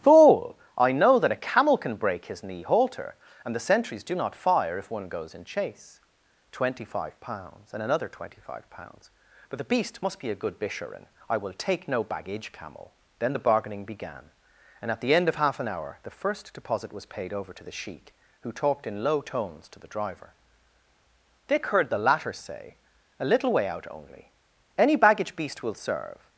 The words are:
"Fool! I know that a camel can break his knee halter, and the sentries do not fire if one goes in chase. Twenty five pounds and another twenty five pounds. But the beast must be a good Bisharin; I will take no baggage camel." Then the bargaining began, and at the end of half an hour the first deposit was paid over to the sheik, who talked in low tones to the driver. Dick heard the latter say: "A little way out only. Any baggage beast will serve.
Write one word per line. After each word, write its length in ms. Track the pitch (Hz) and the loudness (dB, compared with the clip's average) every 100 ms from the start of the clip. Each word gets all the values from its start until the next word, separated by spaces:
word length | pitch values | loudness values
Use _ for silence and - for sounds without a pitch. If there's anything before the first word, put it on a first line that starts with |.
"Fool! 560 | 277 320 302 117 - - - - | 10 12 12 8 0 -14 -14 2
I 140 | 127 | 2
know 260 | 135 208 262 | 6 6 6
that 120 | 151 | 4
a 120 | 104 | 0
camel 340 | - 233 294 269 | 2 4 4 2
can 180 | 143 | 0
break 300 | 107 104 87 | -2 -2 -2
his 160 | - 98 | -6 -10
knee 220 | 98 90 | -8 -10
halter, 520 | 85 190 254 - - - - - | 0 2 2 -4 -12 -14 -20 -14
and 100 | 120 | -8
the 40 | 117 | -6
sentries 440 | - 214 233 101 | 2 0 0 -10
do 120 | - | -6
not 200 | 180 110 | -4 -4
fire 440 | - 185 175 87 90 | -2 2 2 0 -4
if 100 | - | -6
one 180 | 107 92 | -10 -8
goes 280 | 90 80 | -8 -10
in 80 | 85 | -14
chase. 560 | 90 - 175 107 - - _ _ _ _ _ | -10 -6 -6 -10 -20 -20 _ _ _ _ _
Twenty 340 | - 127 131 | -4 -4 -2
five 360 | 110 101 80 - | -8 -6 -8 -12
pounds 500 | - 104 90 - 104 | -12 -12 -12 -20 -14
and 120 | 110 | -8
another 260 | 110 156 107 | -2 -2 -2
twenty 320 | - 90 - | -10 -16 -14
five 260 | - 58 _ | -14 -14 _
pounds. 400 | - 87 - - _ _ - - | -18 -18 -20 -20 _ _ -20 -14
But 80 | 127 | -12
the 120 | - | -2
beast 300 | 247 - - | -2 -2 -6
must 180 | 190 - | -6 -4
be 120 | 123 | -6
a 100 | 98 | -4
good 160 | 107 90 | -4 -4
Bisharin; 480 | 104 - 58 50 - _ - | -8 -6 -10 -14 -18 _ -4
I 80 | 113 | -2
will 160 | 98 | -2
take 340 | 92 - 175 - | -6 -4 -4 0
no 160 | 127 | -2
baggage 480 | 104 80 80 104 - | -2 -6 -8 -10 -10
camel." 440 | - 78 - 50 _ _ _ | -16 -18 -16 -20 _ _ _
Then 160 | 120 | -4
the 120 | 139 | 0
bargaining 400 | 120 110 107 101 | 2 2 2 -10
began, 460 | 101 104 87 69 76 _ _ _ - - | -10 -10 -12 -12 -20 _ _ _ -20 -10
and 80 | 110 | -6
at 120 | 110 | -4
the 120 | 123 | 2
end 140 | 160 170 | 4 4
of 80 | |
half 240 | 156 147 131 | 2 0 0
an 80 | 120 | -6
hour 320 | 87 73 - | -4 -8 -10
the 100 | 107 | -16
first 380 | - 196 - - | -6 -6 -6 -12
deposit 400 | - - 110 107 | -18 -4 -4 -4
was 120 | 101 | -12
paid 280 | - - 92 | -12 -10 -6
over 200 | 101 92 | -6 -8
to 120 | 87 | -14
the 120 | - - | -14 -12
sheik, 380 | - 78 - _ _ _ | -12 -14 -20 _ _ _
who 100 | 120 | -12
talked 340 | - 147 139 117 | -2 0 0 -4
in 160 | 104 | -4
low 180 | 131 151 | -2 -2
tones 460 | - 131 98 80 - | -2 -6 -6 -10 -20
to 140 | - | -20
the 120 | - | -12
driver. 420 | 107 104 82 - _ _ _ _ _ _ _ _ _ _ _ - | -6 -6 -8 -18 _ _ _ _ _ _ _ _ _ _ _ -2
Dick 180 | - - | -2 2
heard 220 | 202 143 | 0 2
the 100 | 104 | 2
latter 320 | 113 156 117 | 4 2 0
say: 460 | - - 62 53 _ _ _ _ _ | -10 -12 -14 -14 _ _ _ _ _
"A 60 | |
little 260 | 135 247 254 | 0 2 4
way 160 | 175 98 | 0 0
out 180 | 85 - | -6 -10
only. 400 | 78 71 67 - _ _ _ _ - | -16 -16 -20 -20 _ _ _ _ 2
Any 180 | 247 | 4
baggage 400 | 311 214 208 175 | 6 6 6 -2
beast 260 | - 147 - | -6 -8 -4
will 140 | 120 | -6
serve. 520 | 98 - 80 50 50 _ | -6 -6 -6 -6 -14 _